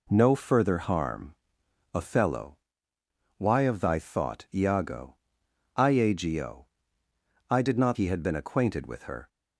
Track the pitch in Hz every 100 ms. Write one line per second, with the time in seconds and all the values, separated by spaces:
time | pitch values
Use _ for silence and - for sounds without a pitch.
0 | _ 104 120 135 - 123 98 87 - 87
1 | 65 53 73 - _ _ _ _ _ -
2 | - 123 95 60 64 73 _ _ _ _
3 | _ _ _ _ 101 127 135 104 90 80
4 | - - 67 - - 95 95 98 82 62
5 | 65 _ _ _ _ _ _ - 139 131
6 | 110 90 85 78 62 - - _ _ _
7 | _ _ _ _ _ 123 127 117 123 117
8 | 92 90 82 78 - 139 120 80 64 58
9 | - 62 - _ _